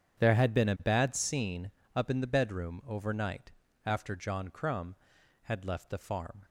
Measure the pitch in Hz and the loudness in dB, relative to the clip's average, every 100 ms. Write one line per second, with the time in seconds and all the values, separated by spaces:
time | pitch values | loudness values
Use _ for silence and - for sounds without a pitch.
0 | _ _ 113 110 127 113 107 98 - 110 | _ _ 6 6 6 4 4 2 2 2
1 | 131 - - 147 104 90 95 _ _ 127 | 2 0 -2 -2 -2 -4 -8 _ _ -4
2 | - 131 127 135 117 92 85 87 127 107 | -2 -2 2 2 2 -2 -4 -8 -6 -4
3 | 104 107 101 92 - - _ _ - 107 | -2 -2 -2 -4 -12 -20 _ _ -4 -4
4 | - 92 - 95 92 - 156 113 87 95 | -4 -6 -4 -4 -6 -6 -4 -4 -6 -12
5 | _ _ _ _ - 110 95 90 - 95 | _ _ _ _ -8 -6 -2 -4 -4 -10
6 | - 98 82 101 - | -6 -6 -6 -14 -20